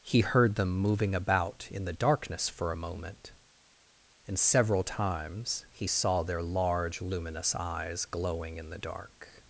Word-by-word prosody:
He 120 - +4
heard 120 -3 +5
them 95 -3 0
moving 105 0 +2
about 95 -2 0
in 95 -1 -7
the 85 - -4
darkness - - +1
for 85 - -4
a 85 - -4
moment, 85 +2 -10 0.9
and 95 -1 -1
several 110 -7 +6
times 95 +3 -3
he - - -6
saw 90 -2 +3
their 85 0 -3
large 85 -1 -1
luminous 85 -3 -1
eyes 85 0 -4
glowing 85 -2 -5
in 80 -1 -12
the 90 - -10
dark. - - -12
90 Hz, 150 wpm, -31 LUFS, 85-95 Hz, 0.9 s, several